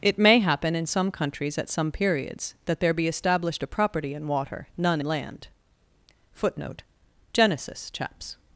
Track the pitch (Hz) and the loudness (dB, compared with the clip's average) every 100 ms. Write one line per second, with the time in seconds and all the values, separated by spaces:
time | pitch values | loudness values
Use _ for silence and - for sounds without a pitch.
0 | 202 196 208 240 190 143 160 165 165 190 | 0 6 8 8 6 2 0 -2 0 0
1 | 190 - 147 - 147 147 - - 156 - | 0 0 -4 -2 -4 -4 -4 -2 -2 0
2 | 196 151 - - - - - 165 170 165 | 0 0 -2 -8 -10 -8 -4 0 2 2
3 | 165 160 185 180 170 - - - 208 160 | 0 0 0 2 0 -4 -6 0 0 0
4 | 147 147 151 143 135 - - - 175 160 | -4 -6 -2 -2 -2 -8 -10 0 2 2
5 | 143 156 - - - _ _ _ _ _ | 0 -2 -4 -12 -20 _ _ _ _ _
6 | _ _ _ - 208 - - - - _ | _ _ _ -2 -2 -2 -10 -12 -18 _
7 | _ _ _ - 220 156 - - - - | _ _ _ 2 2 2 -6 -14 -14 -8
8 | - - - - _ | -8 -8 -16 -16 _